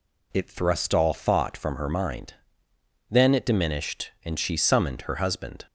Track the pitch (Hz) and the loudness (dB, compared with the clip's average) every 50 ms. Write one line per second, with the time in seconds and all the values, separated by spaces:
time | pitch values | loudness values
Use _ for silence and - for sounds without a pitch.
0 | _ _ _ _ _ _ - 98 90 - - - 90 87 87 - - - - 87 | _ _ _ _ _ _ -2 -2 -2 -2 -6 0 2 2 2 0 0 2 4 4
1 | 80 82 76 - - - 101 82 64 - - - - 80 69 67 73 71 80 92 | 4 4 0 0 0 2 2 2 2 -2 -6 -6 -6 -6 -4 -2 -4 -2 -2 -2
2 | 98 78 62 55 50 - - _ _ _ _ _ _ _ _ _ _ _ _ _ | -2 -4 -6 -8 -12 -16 -20 _ _ _ _ _ _ _ _ _ _ _ _ _
3 | _ _ 104 123 131 131 135 123 - - 113 98 85 78 76 73 - - - _ | _ _ 4 4 6 6 4 2 2 2 2 2 2 0 0 -4 -4 -8 -10 _
4 | - - _ _ _ 82 80 76 - - 85 78 - - 131 120 92 71 65 62 | -12 -16 _ _ _ -6 -6 -4 -4 -4 -2 -2 0 2 2 2 0 -2 -6 -8
5 | - - 76 80 95 95 - - - 57 - - - _ | -8 -8 -4 -4 -2 -4 -4 -6 -10 -12 -12 -14 -18 _